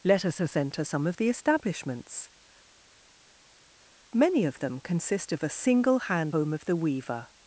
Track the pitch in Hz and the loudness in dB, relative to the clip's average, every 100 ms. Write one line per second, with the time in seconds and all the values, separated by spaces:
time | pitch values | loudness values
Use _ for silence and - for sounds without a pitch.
0 | 180 196 185 - 165 156 139 151 147 147 | 4 4 2 -2 -2 0 -2 -4 -4 -2
1 | 156 175 226 240 - 311 208 165 - 120 | -2 0 0 2 2 2 0 -6 -6 -8
2 | - - - _ - - _ _ _ - | -10 -16 -18 _ -20 -20 _ _ _ -20
3 | _ _ - _ _ _ _ _ - _ | _ _ -20 _ _ _ _ _ -20 _
4 | _ 226 330 349 156 - 135 127 - 170 | _ 2 4 4 0 -2 -6 -6 -4 -4
5 | - 196 - 160 - - 262 247 254 262 | -2 -4 -4 -4 -4 -2 2 4 4 2
6 | - 175 156 156 151 151 - 175 160 135 | 0 -2 0 0 0 -2 -2 0 0 -2
7 | 131 117 117 _ | -4 -8 -8 _